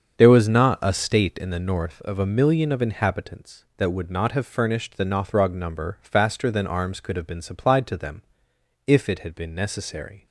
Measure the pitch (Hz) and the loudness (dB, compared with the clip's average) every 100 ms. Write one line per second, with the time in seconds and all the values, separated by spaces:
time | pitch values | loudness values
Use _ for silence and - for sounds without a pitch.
0 | _ - 117 123 107 113 131 98 98 - | _ 8 10 10 6 4 4 2 -2 -2
1 | - 110 92 - 92 87 90 90 82 - | 0 0 0 -4 -6 -4 -2 -2 -4 -8
2 | - 98 98 110 143 160 156 131 120 - | -8 -4 -2 2 2 2 -2 -2 -4 0
3 | 101 - - - - - _ _ 92 92 | -2 -2 -12 -18 -20 -20 _ _ -2 -2
4 | 87 90 110 135 123 - 113 113 - - | -4 -2 -2 -2 -4 -2 -2 -2 -6 -6
5 | 95 98 95 107 95 90 85 80 82 - | -2 -2 0 0 0 0 -8 -6 -8 -10
6 | _ 104 107 - 127 107 98 90 92 95 | _ 0 0 0 -2 -2 -2 -4 -4 -6
7 | - 90 82 87 - 90 127 131 120 92 | -8 -8 -8 -12 -12 -2 2 2 0 -8
8 | 76 98 _ _ _ _ _ _ - 143 | -8 -12 _ _ _ _ _ _ 2 2
9 | - 95 - 82 85 80 104 - - 80 | 2 -6 -8 -10 -10 -6 -6 -6 -10 -10
10 | - 101 _ | -12 -16 _